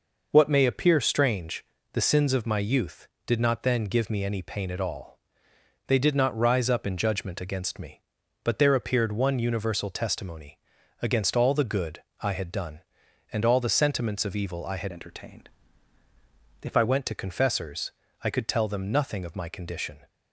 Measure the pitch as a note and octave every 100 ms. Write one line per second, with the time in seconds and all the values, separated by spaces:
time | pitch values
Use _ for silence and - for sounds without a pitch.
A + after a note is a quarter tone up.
0 | _ _ _ D3 D3 C#3+ C3 - F3+ D#3+
1 | - - C#3 G2+ E2 - _ _ _ -
2 | - D3+ C#3+ B2+ A2 G#2 G#2 C3 F2 -
3 | - _ - A#2 A#2+ A#2 B2+ A#2+ G#2 A#2
4 | A2 G#2 G2 G2+ - G2+ F#2 F2+ F#2 C#2+
5 | - _ _ _ _ _ _ _ - C3+
6 | C#3+ C#3 C3+ A2 A#2+ B2+ A#2+ A#2+ G2+ F#2
7 | A2 G#2 F#2+ F2 F#2 F#2+ F2+ - D#2 -
8 | _ _ _ _ - A2 C#3+ C3+ - B2
9 | A2 G#2 C3+ C3 A#2+ A#2 A2+ G#2 G2+ -
10 | A2 - F#2 D#2+ D2 _ _ _ _ _
11 | A#2 A2+ G2+ A#2+ B2 C#3+ A#2+ G#2 E2 D#2+
12 | _ _ G#2 F#2 F2+ G2+ E2+ D2+ _ _
13 | _ _ _ G#2+ A2+ B2+ A#2 - D3 C#3
14 | A#2 G#2 G2+ G2+ G2 F2 E2 F#2+ G2 F2
15 | E2+ - - - - _ _ _ _ _
16 | _ _ _ _ _ _ B2+ B2 A2 C3+
17 | - G#2 F#2+ - C3+ - D#2 C#2+ - _
18 | _ _ A2 B2 A2+ A#2+ G#2+ G2+ F#2+ C3
19 | C#3+ G2+ F2 F#2 E2+ - E2+ F2 - D2
20 | - _ _